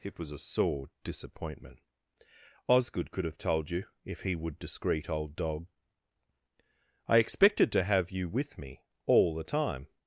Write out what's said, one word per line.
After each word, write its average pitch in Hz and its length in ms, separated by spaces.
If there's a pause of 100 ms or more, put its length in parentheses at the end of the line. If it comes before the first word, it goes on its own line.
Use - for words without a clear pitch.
It 101 160
was 78 140
a 76 60
sore 73 520 (140)
disappointment. 67 760 (880)
Osgood 120 440
could 87 140
have 80 120
told 80 340
you, 87 140 (200)
if 90 180
he 95 120
would 80 240
discreet 80 500
old 78 280
dog 80 320 (1400)
I 117 80
expected 175 540
to 92 120
have 95 280
you 92 160
with 117 300
me 69 260 (220)
all 98 280
the 80 100
time. 98 440 (180)